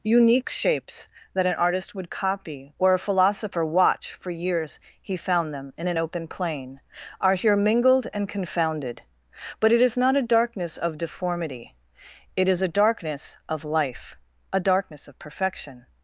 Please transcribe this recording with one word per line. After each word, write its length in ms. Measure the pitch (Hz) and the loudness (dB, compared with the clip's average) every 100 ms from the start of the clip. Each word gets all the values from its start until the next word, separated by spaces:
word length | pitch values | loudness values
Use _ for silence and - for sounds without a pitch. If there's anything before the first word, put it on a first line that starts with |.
Unique 460 | 214 240 233 254 - | 4 6 6 4 0
shapes 580 | - 185 147 - - - - - | -2 0 0 -2 -8 -8 -18 -6
that 100 | 190 | 0
an 80 | 185 | 0
artist 400 | 170 175 180 - | 2 0 0 -4
would 160 | 196 180 | -10 -8
copy 640 | - 190 190 - 139 139 _ | -4 -2 -4 -6 -12 -14 _
or 160 | 185 | 2
a 100 | 185 | 4
philosopher 580 | - 190 185 208 208 175 | 2 4 4 2 -4 -2
watch 480 | 160 170 175 - - | 0 4 4 2 -6
for 200 | - 180 | -10 -8
years 480 | 170 180 170 156 - - _ | -4 -2 -2 -4 -10 -18 _
he 160 | - | -8
found 380 | 185 - 180 156 | -6 0 0 0
them 180 | 143 139 - | -6 -10 -6
in 100 | 175 | -2
an 120 | 170 | 0
open 280 | 165 170 165 | -2 -4 -8
plain 540 | - 175 151 131 135 _ - - - | -4 -4 -4 -10 -14 _ -20 -20 -2
are 140 | 185 | 0
here 200 | 190 220 | 2 2
mingled 540 | 202 202 233 247 262 233 | 4 4 4 4 4 0
and 120 | 208 202 | -6 -4
confounded; 760 | 196 180 175 160 160 135 120 _ _ _ - - - | -4 -4 0 0 -2 -6 -8 _ _ _ -18 -18 0
but 140 | 220 | 4
it 80 | 233 | 4
is 160 | 247 247 | 4 2
not 180 | 254 277 | 2 2
a 60 | |
darkness 560 | 240 233 233 - 175 - | 4 2 2 -4 -4 -2
of 180 | 170 156 | -4 -4
deformity. 800 | 165 - 180 175 165 123 117 _ _ _ - - _ | -8 -4 -4 -2 -4 -8 -14 _ _ _ -20 -20 _
It 140 | - 185 | 0 2
is 140 | 180 | 2
a 140 | 185 202 | 0 2
darkness 600 | 214 226 160 143 - - - | 2 2 -6 -6 -8 -12 -8
of 200 | 151 151 | -6 -2
life; 500 | 156 139 120 - - _ _ _ | 0 0 -6 -16 -20 _ _ _
a 60 | 190 | -2
darkness 460 | 185 185 - 151 - | 2 0 -2 -14 -16
of 120 | - | -14
perfection. 680 | 151 - 190 - - 123 123 _ | -16 -4 -4 -4 -14 -14 -20 _